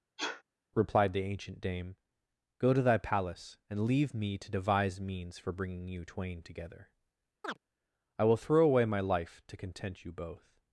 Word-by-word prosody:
Replied 100 -3 +4
the 100 0 0
ancient 95 -1 -7
dame, 90 -1 -5 0.6
"Go 125 +1 +5
to 135 - +4
thy 120 -3 +6
palace 95 -2 -3
and 105 +1 -2
leave 130 +4 +3
me 105 -3 -3
to - - -15
devise 100 -1 +1
means 90 -2 -8
for 95 - -6
bringing 90 -1 -7
you 90 -2 -9
twain 90 -1 -8
together. - - -14 1.3
I 105 - +4
will 115 +1 +7
throw 155 +7 +6
away 130 -5 +7
my 105 -3 0
life 90 -3 -1
to - - -14
content 95 0 -10
you 85 - -10
both!" 85 0 -13
95 Hz, 160 wpm, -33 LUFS, 90-110 Hz, 1.3 s, will